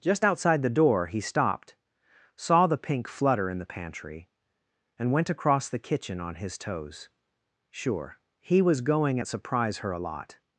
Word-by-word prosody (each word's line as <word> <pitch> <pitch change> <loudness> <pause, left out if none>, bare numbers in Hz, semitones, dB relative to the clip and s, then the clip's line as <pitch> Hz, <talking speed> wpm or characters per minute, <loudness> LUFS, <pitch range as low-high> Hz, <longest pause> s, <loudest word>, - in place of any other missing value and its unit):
Just 195 +4 +2
outside 170 -7 +4
the 125 - +2
door 115 - +4
he 110 +6 -4
stopped, - - -1 0.6
saw 170 +2 +5
the 155 -3 +1
pink 130 -2 -4
flutter 130 -9 +1
in 90 0 -5
the 90 - -8
pantry 80 -1 -12 0.7
and 120 +1 -1
went 160 +6 +2
across 140 -5 +2
the 125 - -4
kitchen 110 - -5
on 85 -1 -8
his 90 +1 -8
toes; 75 -3 -9 0.6
sure, - - -5 0.2
he 185 +2 +4
was 170 -8 +4
going 145 -1 +2
at 120 - -3
surprise 115 -1 -2
her 95 -3 -4
a 85 - -6
lot! 90 - -9
125 Hz, 170 wpm, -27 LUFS, -, 0.7 s, saw